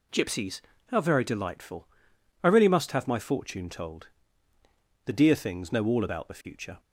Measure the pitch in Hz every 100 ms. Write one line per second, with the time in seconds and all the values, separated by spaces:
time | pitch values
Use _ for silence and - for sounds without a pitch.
0 | _ - - - 95 - _ _ _ 240
1 | 160 143 120 110 92 - - 87 _ _
2 | _ _ _ _ 175 220 208 180 - 135
3 | - 117 - 139 - 95 87 - 82 80
4 | - _ _ _ _ _ _ _ _ _
5 | - 110 156 147 107 90 92 117 107 120
6 | 104 82 - - - - - 92 _